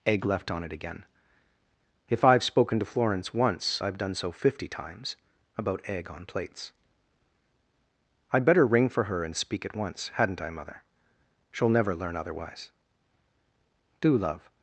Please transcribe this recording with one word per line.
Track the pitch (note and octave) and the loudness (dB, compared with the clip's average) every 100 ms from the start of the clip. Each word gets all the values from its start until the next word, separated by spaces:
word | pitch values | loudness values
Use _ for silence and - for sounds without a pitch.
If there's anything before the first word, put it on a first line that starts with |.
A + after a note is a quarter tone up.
'Egg | - G#2 | 2 0
left | G2 F#2+ - | 0 -2 -2
on | F2 | -6
it | E2 | -6
again. | D#2 E2+ E2 - _ _ _ _ _ _ _ _ _ _ | -10 -12 -12 -18 _ _ _ _ _ _ _ _ _ _
If | A#2 | 4
I've | C3+ B2 | 6 6
spoken | - - A#2 A2+ | 4 2 4 2
to | |
Florence | G#2+ B2+ A2+ F#2+ - | -2 0 0 0 -4
once | A2+ B2 F2 - - | 0 0 0 -4 -4
I've | G2 G2 | -4 -4
done | G2 | -6
so | F#2 F2+ | -4 -6
fifty | - C#3 - E2 | 0 0 0 -10
times, | - D2 F#2 C3 - _ _ _ - | -10 -12 -12 -14 -14 _ _ _ -6
about | G#2 F#2 - | -4 -4 -6
egg | F#2+ E2+ | -8 -8
on | D#2 | -14
plates. | F2+ G2 F2 - - _ _ _ _ _ _ _ _ _ _ _ _ _ _ _ _ | -8 -8 -8 -12 -20 _ _ _ _ _ _ _ _ _ _ _ _ _ _ _ _
I'd | C3+ | 2
better | B2+ F3 | 4 6
ring | B2+ A#2 B2+ | 6 6 4
for | - | 0
her | G2+ F2+ | -2 -2
and | E2 | -4
speak | E2 - G2+ | -6 -6 -6
at | F#2+ | -6
once, | G#2+ G2 - - | -6 -6 -6 -8
hadn't | - A2 F2 | 0 0 0
I, | D#2+ | -8
mother? | D#2+ D2 - _ _ _ _ _ _ _ | -10 -14 -16 _ _ _ _ _ _ _
She'll | - A#2 | 0 4
never | A#2 G2+ | 4 2
learn | E2+ F2 | -2 -4
otherwise.' | E2+ E2 D#2+ E2 - - _ _ _ _ _ _ _ _ _ _ _ _ _ | -6 -6 -8 -10 -14 -18 _ _ _ _ _ _ _ _ _ _ _ _ _
'Do, | D#3+ B2+ | 2 4
love.' | F2 D#2+ _ _ | 2 -4 _ _